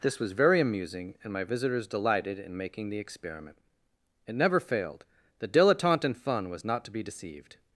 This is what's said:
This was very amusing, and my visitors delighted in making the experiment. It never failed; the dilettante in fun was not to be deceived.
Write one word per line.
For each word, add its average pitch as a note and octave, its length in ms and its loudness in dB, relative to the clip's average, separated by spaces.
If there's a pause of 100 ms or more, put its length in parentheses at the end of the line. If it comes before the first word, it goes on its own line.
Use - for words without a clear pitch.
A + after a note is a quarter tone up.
This C3+ 180 -2
was G#2+ 120 -2
very D3+ 280 6
amusing, F#2 640 -2
and A2 80 -8
my G2 120 -2
visitors A#2+ 440 -2
delighted G2+ 520 0
in F2+ 180 -10
making F#2+ 320 -6
the G#2 80 -6
experiment. D#2+ 600 -12 (680)
It A2 80 -8
never F3 260 2
failed; F2+ 460 -4 (320)
the A2+ 100 -6
dilettante F3 580 4
in B2+ 100 0
fun A2 340 -2
was F2 160 -8
not A#2 200 -2
to G#2 60 -14
be G#2+ 120 -6
deceived. D#2+ 540 -12 (180)